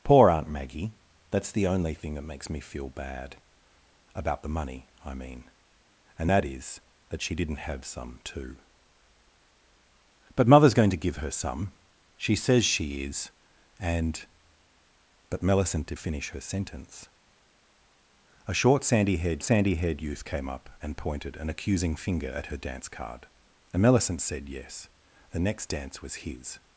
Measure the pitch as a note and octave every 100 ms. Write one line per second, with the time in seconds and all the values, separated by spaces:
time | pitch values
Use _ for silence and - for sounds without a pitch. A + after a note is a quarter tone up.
0 | - C#3+ G#2 D#2+ - D2 C2+ D2+ G#2+ -
1 | _ _ _ G2+ - A2 F#2+ F#2 E2 D2+
2 | D#2+ D2 D2+ C2+ - D#2 - C#2+ C2+ C2+
3 | C2+ C2 C2 - _ _ _ _ _ _
4 | _ - D#2 C#2 D2+ D#2+ C#2 B1+ - _
5 | C#2 C2 B1+ B1+ - _ _ _ _ _
6 | _ - E2 G2 D2 C2 - - _ _
7 | _ D#2+ - D#2+ D#2+ C#2+ - C#2 C2+ -
8 | B1 B1 - - C2 B1+ _ _ _ _
9 | _ _ _ _ _ _ _ _ _ _
10 | _ _ _ - A#2 D3 D3 A2 G#2 F2+
11 | F2 C#2+ D2 - C#2+ B1+ G2 _ _ _
12 | _ _ - G#2 - B2 G2+ - D2+ C#2
13 | C#2 D2 - _ _ _ _ _ F2+ E2+
14 | E2 D#2+ - _ _ _ _ _ _ _
15 | _ _ _ - F#2 G2 F#2+ D#2+ C#2+ D2
16 | F2+ D2+ - - - F#2+ G2 C#2 B1+ -
17 | - _ _ _ _ _ _ _ _ _
18 | _ _ _ _ - F#2 B2 C3+ - A2+
19 | G2+ E2+ F2 D2+ - A2 G2 E2+ F2 D2
20 | D#2 D2 - D2 C2+ C2 - - D2+ D2
21 | E2 D2 C#2+ D2+ D#2 D#2+ - F#2+ F2 D#2
22 | - E2+ C2 C2+ - C#2+ C#2+ C2 - -
23 | A#1 A#1+ - _ _ _ _ F2 A2+ B2+
24 | - E2 - C#2+ C#2 C2 - - - _
25 | _ _ _ E2 F#2+ G#2+ - D2+ C#2 -
26 | C2+ - E2 B1 B1+ - _